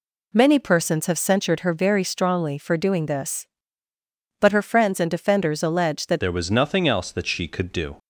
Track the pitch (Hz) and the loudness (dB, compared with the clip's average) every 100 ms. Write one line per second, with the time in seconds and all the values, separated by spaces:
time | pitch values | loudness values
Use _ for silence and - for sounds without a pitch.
0 | _ _ _ 208 269 294 - 170 - 160 | _ _ _ 4 6 4 4 0 2 -2
1 | - 160 - 190 - 165 180 165 190 208 | -2 -2 0 0 0 -2 -2 0 0 0
2 | 180 - 180 180 156 143 - 170 190 185 | -2 -2 -2 0 -2 -6 -4 -2 0 0
3 | 151 143 139 - - _ _ _ _ _ | -2 -4 -4 -10 -12 _ _ _ _ _
4 | _ _ _ _ 202 208 202 185 208 190 | _ _ _ _ 4 4 2 2 2 0
5 | 170 170 - 202 165 151 160 175 170 143 | -2 -2 0 0 0 -2 -2 0 -2 -2
6 | - 170 92 87 85 113 147 190 165 101 | -4 -2 0 -2 0 0 0 0 2 0
7 | - - - - - - 90 87 73 73 | -2 -6 -6 -6 -6 -4 -4 -4 -6 -8